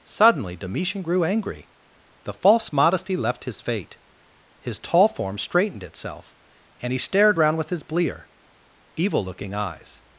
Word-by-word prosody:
Suddenly 205 - +3
Domitian 180 - -4
grew 175 0 +1
angry, 200 +5 -3 0.5
the - - -7
false 220 +4 +4
modesty 175 +6 +2
left 120 -5 -2
his 125 -4 -6
fate, 110 -7 -5 0.6
his - - -6
tall 180 +5 +5
form 95 - -6
straightened 175 - 0
itself, 90 - -9 0.5
and 125 +1 -3
he 130 - -1
stared 205 +4 +4
round 155 0 +4
with 160 - -4
his 175 -4 -4
blear, 170 -1 -3 0.7
evil 170 - 0
looking 95 +2 -9
eyes. 105 -5 -6
160 Hz, 145 wpm, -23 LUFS, -, 0.7 s, tall